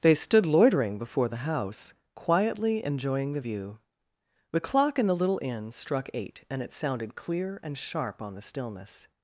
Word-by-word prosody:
They 160 -1 +9
stood 215 +5 +5
loitering 150 - +6
before 120 +2 -1
the 120 +3 -7
house, 125 -11 -4 0.2
quietly 220 +5 +2
enjoying 135 0 -1
the 145 - -3
view. 105 -4 -7 0.7
The 165 - +1
clock 280 - +3
in 240 -5 +4
the 180 - +3
little 185 +2 +1
inn 115 -4 -6
struck 135 +1 -3
eight, - - -8
and 135 -1 -4
it 125 - -8
sounded 125 -6 -4
clear 185 +3 -4
and 145 -3 -7
sharp 120 -5 -5
on 105 -2 -8
the 100 - -12
stillness. 110 -5 -9
135 Hz, 175 wpm, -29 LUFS, 115-175 Hz, 0.7 s, They